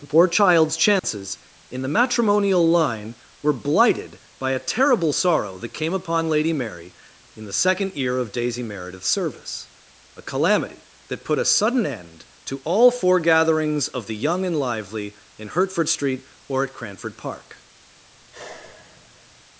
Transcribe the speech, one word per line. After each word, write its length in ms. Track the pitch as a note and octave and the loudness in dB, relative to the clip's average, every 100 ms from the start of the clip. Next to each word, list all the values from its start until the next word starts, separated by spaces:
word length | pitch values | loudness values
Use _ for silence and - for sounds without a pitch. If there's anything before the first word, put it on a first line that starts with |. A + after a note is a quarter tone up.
The 60 | C#3+ | 4
poor 200 | D#3 F3+ | 4 6
child's 500 | - G3 E3+ D#3 - | 4 4 6 4 2
chances 600 | - G3+ - G#2 G2 - - - - | 2 2 0 -8 -8 -12 -14 -20 -10
in 140 | B2+ | -6
the 120 | C3 | -2
matrimonial 720 | F3 B3+ - A3 G#3 G3+ F#3 E3 | 0 0 2 2 4 4 4 4
line 460 | E3+ D3 A2 G#2+ A#2 - - | 4 2 -2 -8 -12 -20 -2
were 100 | D3+ | -2
blighted 640 | C3+ C#3 E3 A#3 A#2+ E2+ - - _ | 0 0 4 4 2 -6 -16 -20 _
by 100 | C3 | -4
a 180 | C3 - | -2 -4
terrible 460 | - C#4+ A3+ E3 | 0 2 2 2
sorrow 460 | C#3+ F3+ D#3 G#2 F#2+ | 2 2 2 -2 -8
that 160 | A#2+ | -10
came 200 | - D#3 | -4 -4
upon 360 | F#3 F3+ E3 D#3+ | -4 -2 -2 2
Lady 240 | D#3 D#3 | 0 0
Mary 420 | D#3 A#2 F2 E2+ - - - - | -2 -4 -8 -14 -18 -20 -20 -20
in 80 | - | -14
the 100 | G#2+ | -8
second 440 | - F#3 F#3 G3 D3 | -2 0 0 -4 -2
year 200 | B2+ B2+ | -2 -2
of 140 | A#2 | -2
Daisy 320 | B2 A#2+ A#2 | -2 -2 -4
Meredith's 460 | A#2 G2+ F2+ F#2 - | -6 -8 -10 -6 -4
service, 600 | G3+ F3 A2 - - - - - - - | -2 -2 -6 -12 -12 -14 -20 -20 -20 -20
a 60 | - | -16
calamity 640 | - C3+ E3 G#3 A2 - - - - | -6 0 2 2 0 -10 -20 -20 -10
that 160 | B2 | -8
put 140 | - D3 | -2 0
a 80 | A#2 | 0
sudden 400 | - G#3+ B3 E3 | 0 0 0 -2
end 400 | G#2+ E2+ E2 - - | -6 -12 -20 -20 -18
to 160 | - C3+ | -10 -8
all 280 | D#3 G3 B3 | -2 6 6
foregatherings 1000 | B3 F3+ F3+ E3 D#3+ D#3+ D#3 D#3 D3+ - | 6 2 4 6 6 4 2 0 0 -2
of 160 | B2+ | -6
the 120 | G#2 A2 | -6 -4
young 280 | C3+ F#3 | -2 0
and 120 | F#3 D#3+ | -2 -2
lively 580 | C3 A2+ G2 G#2+ G#2 - - - | -2 -4 -4 -6 -6 -10 -20 -14
in 100 | G#2+ | -6
Hertford 400 | E3+ F#3+ E3+ D#3 | -2 0 0 -2
Street, 360 | - C#3+ C3 - - - | 0 -2 -2 -8 -20 -4
or 160 | C3+ | -2
at 120 | C3+ | -2
Cranford 420 | - A2 G2 A2+ - | -6 -12 -8 -10 -8
Park. 460 | C#3+ F2 - - - - - - - - - - - - - - - - - - - - - | -10 -10 -16 -20 -20 -20 -20 -20 -20 -20 -20 -18 -18 -18 -20 -20 -20 -20 -20 -20 -20 -20 -20